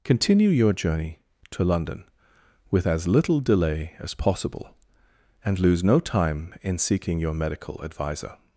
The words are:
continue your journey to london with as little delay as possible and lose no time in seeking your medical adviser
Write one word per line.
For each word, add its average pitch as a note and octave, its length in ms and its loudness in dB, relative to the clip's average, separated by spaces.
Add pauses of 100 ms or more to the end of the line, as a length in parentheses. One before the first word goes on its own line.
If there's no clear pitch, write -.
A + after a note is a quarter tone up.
continue G3+ 460 4
your A2+ 240 4
journey D#2+ 460 -4 (320)
to - 120 -2
london E2+ 420 -2 (680)
with F#2 160 2
as E2 200 0
little C#3+ 360 2
delay D#2+ 560 0
as - 160 -12
possible - 600 -4 (720)
and G2 140 0
lose F2+ 240 4
no G#2 160 4
time E2 640 -4
in F#2 160 -4
seeking F2+ 400 -2
your D#2+ 160 -2
medical D#2+ 480 -6
adviser D2+ 560 -8 (200)